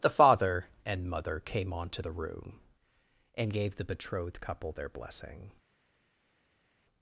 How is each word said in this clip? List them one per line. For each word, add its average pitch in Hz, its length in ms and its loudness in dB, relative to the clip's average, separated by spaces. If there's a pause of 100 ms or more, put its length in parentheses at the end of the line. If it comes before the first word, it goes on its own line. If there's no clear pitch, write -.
The 156 80 4
father 98 560 8 (180)
and 92 240 -2
mother 82 320 -2
came 95 320 -4
onto 87 300 -6
the 82 140 -6
room 82 480 -8 (720)
and 113 180 -2
gave 104 260 -2
the 98 80 -6
betrothed 90 560 -6
couple 82 320 -8
their 71 180 -8
blessing. - 640 -10 (1500)